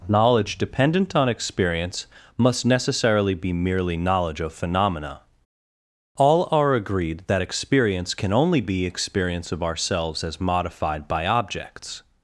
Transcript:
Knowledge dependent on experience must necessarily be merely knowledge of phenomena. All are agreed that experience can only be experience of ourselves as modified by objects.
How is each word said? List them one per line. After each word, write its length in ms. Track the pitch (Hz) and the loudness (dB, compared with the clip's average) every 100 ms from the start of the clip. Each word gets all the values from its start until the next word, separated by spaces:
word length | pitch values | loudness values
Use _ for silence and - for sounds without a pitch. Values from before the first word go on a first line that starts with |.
| 90 | 2
Knowledge 500 | 104 117 120 101 - | 4 6 4 0 -4
dependent 580 | 104 - 139 175 190 | -4 2 2 2 0
on 140 | 160 127 | 2 0
experience 760 | 110 - - 90 82 90 - - - - - | -2 -6 0 0 0 -4 -8 -14 -20 -16 0
must 280 | 123 120 | 0 2
necessarily 680 | 117 127 - 131 117 107 98 | 2 2 0 0 2 2 2
be 200 | 87 92 | 0 -2
merely 440 | 87 90 92 90 82 | 0 0 0 -2 -2
knowledge 440 | 90 95 85 78 | 0 0 0 -4
of 120 | 80 | -8
phenomena. 680 | - 85 92 101 80 73 69 _ _ _ _ _ _ _ _ _ - | -6 -2 0 0 -2 -8 -14 _ _ _ _ _ _ _ _ _ 2
All 300 | 139 165 - | 4 4 2
are 240 | 156 143 | 2 2
agreed 480 | 127 101 95 82 80 - | 2 0 -2 -2 -6 -2
that 140 | 95 | 0
experience 720 | 90 - - 139 113 92 90 | 0 -6 0 2 4 0 -4
can 180 | - 98 | -4 0
only 280 | 107 170 160 | 2 4 0
be 260 | 98 95 90 | 0 -2 -2
experience 680 | - - 101 90 87 85 | -4 -4 -2 0 -2 -6
of 100 | 85 | -4
ourselves 640 | 85 82 - 87 80 80 | -4 -4 -2 -2 -2 -4
as 160 | 85 78 | -8 -4
modified 680 | 92 90 87 - 82 76 73 | 0 0 -2 -4 -4 -4 -4
by 200 | 80 87 | -4 0
objects. 760 | 117 - 82 - - - - _ _ | 0 -2 -10 -12 -16 -14 -16 _ _